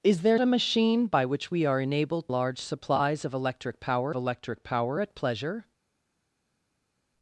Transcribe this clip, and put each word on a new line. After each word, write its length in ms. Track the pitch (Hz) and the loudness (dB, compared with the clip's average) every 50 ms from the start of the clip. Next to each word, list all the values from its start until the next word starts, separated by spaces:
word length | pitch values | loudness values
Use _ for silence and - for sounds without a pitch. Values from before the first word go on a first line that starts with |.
| - | 6
Is 200 | 196 202 165 170 | 4 4 4 4
there 160 | 220 226 233 | 4 4 4
a 60 | 254 | 4
machine 640 | 254 247 233 - - - 233 226 226 226 233 240 | 4 2 2 2 2 2 2 4 4 4 2 2
by 180 | 202 - 139 131 | 2 2 2 2
which 240 | 127 143 143 - - | 2 -2 -4 -4 -4
we 160 | 175 170 156 | 0 0 2
are 160 | 143 135 135 | 2 2 0
enabled 480 | 135 135 143 147 151 143 165 170 160 - | 0 0 0 0 0 0 -2 -6 -4 -2
large 280 | 127 127 127 131 131 - | -2 0 0 -2 -4 -6
supplies 680 | - - 147 131 - - 143 143 143 143 151 147 - | -8 -8 -8 -8 -2 0 0 2 2 0 -2 -2 -4
of 80 | 139 127 | -6 -4
electric 480 | 131 131 131 127 _ - 127 110 _ | -2 -4 -4 -4 _ -8 -8 -8 _
power 340 | - - 127 123 127 143 143 | -4 -2 0 0 0 -2 -4
electric 500 | 127 123 127 120 _ - - 113 _ _ | -4 -4 -4 -6 _ -8 -10 -10 _ _
power 360 | - 131 120 117 120 139 175 | -4 -2 -2 -2 -2 -2 -4
at 160 | 208 - _ | -4 -6 _
pleasure? 520 | - - 131 120 101 135 151 202 233 - _ _ _ _ _ _ _ _ _ _ _ _ _ _ _ _ _ _ _ _ _ _ _ _ _ _ _ _ _ _ _ | -4 -4 -4 -2 -4 -6 -6 -8 -8 -12 _ _ _ _ _ _ _ _ _ _ _ _ _ _ _ _ _ _ _ _ _ _ _ _ _ _ _ _ _ _ _